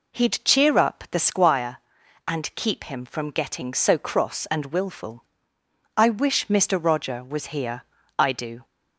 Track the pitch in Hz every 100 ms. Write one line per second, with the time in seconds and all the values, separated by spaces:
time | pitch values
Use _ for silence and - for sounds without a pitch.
0 | _ - 240 - - 269 294 240 143 -
1 | - 170 - - 175 135 123 127 _ _
2 | _ _ - 165 151 - 226 - - 127
3 | 123 - 147 147 143 - 127 - - 165
4 | - 185 - - - 156 139 165 196 -
5 | 107 117 _ _ _ _ _ _ _ -
6 | 233 208 277 - - 202 - 185 160 156
7 | - 123 127 151 - 151 120 123 _ _
8 | _ - 143 127 117 117 - _ _